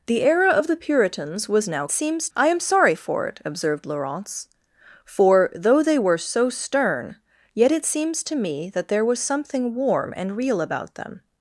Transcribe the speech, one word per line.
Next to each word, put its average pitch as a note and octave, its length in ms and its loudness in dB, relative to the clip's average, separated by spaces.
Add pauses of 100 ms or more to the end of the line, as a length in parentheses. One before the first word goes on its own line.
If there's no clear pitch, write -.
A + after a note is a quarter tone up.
The A#3 160 0
era F4 260 4
of D4+ 180 2
the E4 80 0
Puritans G3 720 -2
was G#3 200 2
now C#3+ 240 -4
seems." D#4 440 -4
"I C4+ 120 2
am F4 120 2
sorry E4+ 360 2
for - 320 -4
it," - 160 -12
observed D3+ 420 -4
Laurence; D3 640 -8 (580)
"for, F#3+ 500 4
though A3+ 260 4
they D#4 160 2
were F3+ 220 2
so A#3+ 300 0
stern, G#3+ 680 -2 (380)
yet A#3+ 160 4
it D#4+ 140 0
seems D#4+ 400 -4
to D#4+ 100 -6
me E3+ 340 -4
that F3+ 200 -6
there G#3 140 2
was A#3+ 160 0
something C4 540 -4
warm A3+ 420 0
and F#3+ 220 -6
real B3 240 -2
about C3 340 -6
them. - 260 -12 (200)